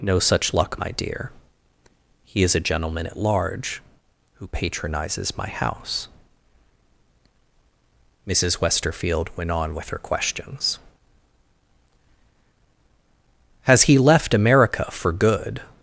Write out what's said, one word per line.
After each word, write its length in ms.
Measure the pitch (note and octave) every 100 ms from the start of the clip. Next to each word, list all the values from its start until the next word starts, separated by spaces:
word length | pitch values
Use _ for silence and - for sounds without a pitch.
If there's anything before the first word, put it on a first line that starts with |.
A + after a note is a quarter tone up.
"No 160 | G2 F#2
such 360 | - F#2+ -
luck, 260 | F2 E2+ -
my 140 | -
dear; 420 | - - - - - _ _ _ _ _ _ _ _
he 160 | _ G#2
is 140 | F2+
a 60 | E2
gentleman 440 | D#2 D#2+ D#2+ E2
at 140 | E2 -
large, 640 | G#2+ G2+ F2 F#2 - - - _ _ _ _
who 120 | _ G2
patronizes 920 | - F2 - E2+ D#2 D#2 - F#2+ -
my 120 | G2
house." 580 | - - - - - - - _ _ _ _ _ _ _ _ _ _ _ _ _ _ _ _ _ _ _ _
Missus 360 | G2+ F#2 F2+ -
Westerfield 680 | E2+ - E2 - E2+ D#2+ D#2+
went 160 | - E2+
on 240 | E2 D#2+
with 140 | D#2 -
her 100 | -
questions. 800 | - - - - - C3+ - - - _ _ _ _ _ _ _ _ _ _ _ _ _ _ _ _ _ _ _ _ _ _ _ _ _ _ _
"Has 200 | - B2+
he 160 | - C#3
left 340 | C3 D#3+ -
America 560 | A2 A2 C3+ A2 - -
for 220 | - -
good?" 520 | F2+ A2 G#2 - A2+ - -